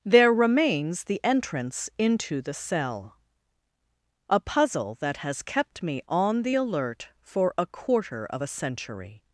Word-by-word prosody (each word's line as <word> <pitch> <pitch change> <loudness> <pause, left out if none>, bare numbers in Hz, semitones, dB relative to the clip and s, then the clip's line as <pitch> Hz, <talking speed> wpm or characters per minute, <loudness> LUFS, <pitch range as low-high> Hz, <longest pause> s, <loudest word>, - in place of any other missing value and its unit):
There 240 +3 +9
remains 230 - +3
the 200 -1 -3
entrance 160 - 0
into 220 -10 +1
the 145 +3 -7
cell, 125 - -4 1.1
a 200 - +5
puzzle 240 - 0
that 145 -1 -3
has 140 -2 -5
kept 280 -7 -3
me 150 -7 -3
on 200 +8 +2
the 255 +2 0
alert 150 - -2
for 185 -2 0
a 175 - +2
quarter 175 - -2
of 130 +2 -6
a 140 - -3
century. 110 -7 -8
175 Hz, 140 wpm, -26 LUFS, -, 1.1 s, There